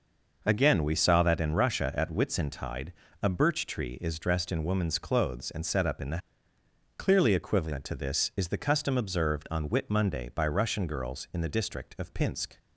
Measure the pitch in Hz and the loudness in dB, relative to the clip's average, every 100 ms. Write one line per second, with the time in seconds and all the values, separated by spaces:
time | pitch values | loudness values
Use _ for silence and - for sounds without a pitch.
0 | _ _ _ _ - 107 143 104 76 78 | _ _ _ _ 0 4 6 6 2 2
1 | - 85 85 82 78 80 127 - 67 67 | 6 6 6 4 2 2 0 0 -2 -2
2 | 76 82 - - 73 - 65 62 73 - | -2 0 0 0 -4 -4 -8 -6 -8 -12
3 | - _ 101 90 156 - - - 64 64 | -20 _ -2 2 2 2 -6 -4 -4 -4
4 | 85 80 90 87 - 82 80 95 85 - | -4 -2 0 0 0 -2 0 0 0 -4
5 | - 127 78 64 - 80 85 98 82 - | 0 0 0 -4 -8 -6 -2 0 0 -2
6 | 69 82 - _ _ _ _ _ _ - | -4 -6 -8 _ _ _ _ _ _ -6
7 | - 196 135 92 - 101 80 69 - 65 | 2 4 6 4 2 0 0 -6 -6 -4
8 | 69 69 - - 87 98 - 147 - 131 | -4 -2 -2 -2 -4 -2 0 0 0 -2
9 | 101 92 78 76 - 80 76 110 - 107 | 0 0 0 0 -2 -4 0 -2 0 0
10 | 101 71 60 - 78 80 113 - 85 71 | 0 -2 -6 -2 0 0 -2 -2 -4 -4
11 | 64 65 - 87 80 82 107 67 - - | -6 -8 -6 -4 -2 -2 -4 -8 -10 -10
12 | 85 - 156 139 - - _ | -6 -2 -2 -2 -10 -12 _